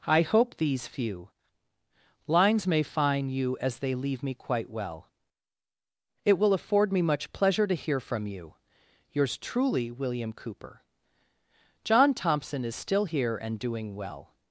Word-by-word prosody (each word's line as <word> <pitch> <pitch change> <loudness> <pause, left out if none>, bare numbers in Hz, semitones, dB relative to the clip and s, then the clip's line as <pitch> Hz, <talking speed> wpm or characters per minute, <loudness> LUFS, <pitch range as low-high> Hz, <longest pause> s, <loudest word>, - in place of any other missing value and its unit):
I 155 +2 +6
hope 225 +8 +3
these 140 -5 -1
few 100 -7 -6 1.0
Lines 190 +6 +4
may 160 -4 +3
find 140 -3 0
you 130 -1 -1
as 130 -2 -2
they 135 -1 -2
Leave 135 0 -4
me 135 -1 -2
quite 120 -2 -4
well. 100 -8 -8 1.2
It 200 -3 +5
will 205 -1 +5
afford 205 +2 +2
me 190 -2 +2
much 150 -4 0
Pleasure 195 +2 +3
to 185 - +1
hear 150 -4 -2
from 115 -4 -5
you. 95 -6 -10 0.6
yours 140 -7 0
Truly, 240 - -1
WILLIAM 120 -3 -4
COOPER. - - -13 1.0
John 270 +5 +6
Thompson 150 - -1
is 115 0 -5
still 200 - 0
here 135 - -1
and 110 0 -6
Doing 115 -4 -5
well. 95 -9 -10
135 Hz, 150 wpm, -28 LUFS, 115-180 Hz, 1.2 s, I